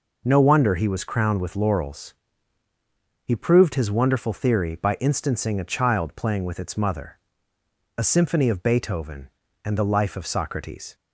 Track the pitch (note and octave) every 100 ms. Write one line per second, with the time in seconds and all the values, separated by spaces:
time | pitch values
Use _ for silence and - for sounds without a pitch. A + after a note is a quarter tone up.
0 | _ _ A#2+ C#3 C#3 D3+ A#2 E2+ G#2 F#2+
1 | - A#2 A2 G2+ F2+ G2+ G#2+ G2 C#2+ C#2+
2 | - _ _ _ _ _ _ _ _ _
3 | _ _ - A#2+ - F3 F3+ C#3 G#2 G#2
4 | C3 B2+ A#2 G2+ B2+ A2+ E2+ D#2+ G2+ G2+
5 | C3+ C#3+ D3 A#2+ A2+ G2+ F2+ - B2+ G#2+
6 | E2 - A2+ G#2 F2+ F2 F2 - G2+ D#2
7 | - - _ _ _ _ _ _ _ -
8 | A2 F3 F3 D#3+ B2+ F#2 A#2 A#2+ - F2+
9 | D2+ C#2+ C#2+ _ _ _ G#2 G#2 G2+ G#2
10 | G#2 - F2 G2 D#2+ D#2+ D2+ A#1 - -
11 | _